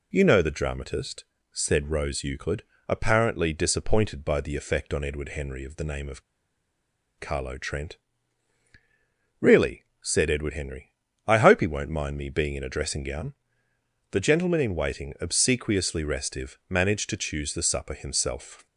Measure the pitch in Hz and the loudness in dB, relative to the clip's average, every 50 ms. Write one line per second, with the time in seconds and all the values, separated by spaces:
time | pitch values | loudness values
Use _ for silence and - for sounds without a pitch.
0 | _ _ - 180 196 175 123 95 80 78 73 - 71 65 65 65 67 - - - | _ _ 2 4 6 8 6 6 4 2 0 -2 -4 -4 -2 -6 -8 -6 -6 -6
1 | - - - - - _ _ _ _ _ _ - - - 90 76 73 73 78 76 | -6 -6 -12 -14 -18 _ _ _ _ _ _ -6 0 2 2 0 2 0 -2 0
2 | 73 71 67 - - 71 65 - - 78 95 - - _ _ _ _ - - - | 0 -2 -4 -4 -4 -6 -6 -4 -4 -4 -4 -4 -6 _ _ _ _ -6 -4 0
3 | - - 113 110 113 113 - - 85 82 76 - 90 82 - - - - 113 110 | 2 4 4 4 4 2 2 0 0 0 2 0 0 0 0 -2 2 4 4 4
4 | 107 98 - 69 67 - 73 73 71 73 71 69 - - - 71 - _ - 71 | 4 2 -2 -6 -2 -2 -2 -2 -2 -4 -6 -6 -2 -2 -2 -2 -2 _ -4 -4
5 | 71 71 71 73 71 69 - 78 71 69 65 65 67 67 73 - 78 76 73 71 | -4 -6 -6 -6 -10 -8 -8 -8 -8 -6 -8 -10 -10 -12 -8 -8 -6 -6 -6 -6
6 | 71 71 71 - _ _ _ _ _ _ _ _ _ _ _ _ _ _ _ _ | -8 -10 -10 -14 _ _ _ _ _ _ _ _ _ _ _ _ _ _ _ _
7 | _ _ _ _ - - 76 69 65 64 65 67 - - - 71 76 87 - _ | _ _ _ _ -8 -4 -4 -4 -4 -6 -8 -8 -8 -6 -4 -6 -6 -8 -12 _
8 | _ _ _ _ _ _ _ _ _ _ _ _ _ _ _ _ _ _ _ _ | _ _ _ _ _ _ _ _ _ _ _ _ _ _ _ _ _ _ _ _
9 | _ _ _ _ _ _ _ _ - - 233 156 85 65 - - _ _ _ _ | _ _ _ _ _ _ _ _ 8 8 10 10 8 2 -2 -10 _ _ _ _
10 | - - - 95 80 80 76 73 76 76 71 76 71 67 65 64 - _ _ _ | -8 -2 2 2 2 2 2 0 0 -4 -4 -4 -8 -8 -10 -12 -14 _ _ _
11 | _ _ _ _ _ - 110 110 123 185 220 - - 85 73 71 71 71 80 78 | _ _ _ _ _ 2 4 6 8 8 6 6 2 -2 -2 -4 -4 -2 -2 -2
12 | 71 71 71 73 71 69 67 78 76 71 71 69 67 65 - 76 - - - 76 | -2 -2 -4 -6 -8 -4 -2 -2 -2 0 -2 -6 -8 -6 -4 -4 -4 -4 -4 -6
13 | 69 69 69 78 - 143 - _ _ _ _ _ _ _ _ _ _ _ _ _ | -6 -6 -6 -6 -8 -10 -12 _ _ _ _ _ _ _ _ _ _ _ _ _
14 | _ _ - 101 90 - 151 170 180 180 175 160 139 110 90 80 71 69 67 - | _ _ -4 0 2 4 2 2 2 0 0 0 0 0 0 -2 -2 -2 -2 -6
15 | 71 71 73 - - 82 - - - - 127 120 - - 107 95 85 - - 85 | -10 -12 -8 -8 -8 -2 0 2 4 2 2 0 2 0 0 0 0 0 -4 -4
16 | 76 76 71 69 - - - 67 65 69 - _ _ _ 92 90 92 101 104 98 | -2 -2 -2 -4 -4 -6 -6 -8 -10 -10 -12 _ _ _ 0 2 2 2 0 0
17 | - - - - - - - 76 73 - - 85 - - - 69 - - 69 - | -2 -6 -6 -6 -6 -6 -4 -6 -6 -4 -6 -2 -2 -2 -2 -2 -6 -8 -12 -10
18 | - 69 65 - - 67 62 - - - - - - _ _ | -8 -4 -4 -2 -2 -2 -4 -6 -12 -18 -20 -20 -20 _ _